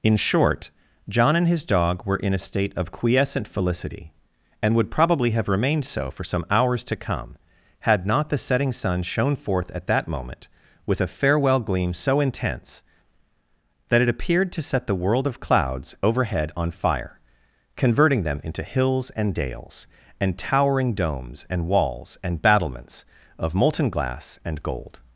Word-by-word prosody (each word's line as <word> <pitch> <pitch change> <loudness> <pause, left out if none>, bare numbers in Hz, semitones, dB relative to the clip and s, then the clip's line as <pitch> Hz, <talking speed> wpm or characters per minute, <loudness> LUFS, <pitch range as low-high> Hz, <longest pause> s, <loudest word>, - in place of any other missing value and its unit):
In 110 0 +5
short, 105 - +3 0.4
John 120 +6 +4
and 170 0 +3
his 170 -3 +2
dog 90 -2 +1
were 100 -1 +1
in 100 -1 -1
a 95 - 0
state 100 +2 -1
of 90 -1 -4
quiescent 120 -1 +2
felicity, 90 -3 -4 0.5
and 110 +1 +3
would 115 - +2
probably 155 -7 +3
have 110 -2 -1
remained 130 +9 +1
so - - -2
for - - -9
some 85 -2 -2
hours 125 +3 +3
to - - -2
come, - - -6 0.5
had 105 -5 +3
not 145 +9 +1
the 145 - 0
setting 130 +1 +1
sun 90 -7 -1
shone 140 +10 0
forth 95 -7 -3
at - - -9
that - - +2
moment 65 0 -8 0.4
with - - 0
a - - +1
farewell 140 -1 +3
gleam 95 -6 -1
so 135 +12 +2
intense, 135 -4 -2 1.1
that 120 0 +6
it 125 - +3
appeared 175 +10 +1
to 165 - -3
set 135 -3 -1
the 100 - +1
world 110 +10 +1
of 130 - -5
clouds 65 0 0
overhead 105 -8 +1
on 85 0 -2
fire, - - -3 0.6
converting 130 -1 +4
them 75 -3 -3
into 80 - -6
hills 130 0 0
and 105 -4 -2
dales, 65 -3 -5 0.3
and 95 -2 0
towering 135 +2 +2
domes 70 - -4
and 85 -2 -2
walls 100 +1 0
and 85 -3 -4
battlements 90 -13 +2 0.3
of 80 +1 -3
molten 150 - +3
glass 70 - -4
and 75 -3 -6
gold. - - -8
105 Hz, 165 wpm, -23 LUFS, 90-130 Hz, 1.1 s, that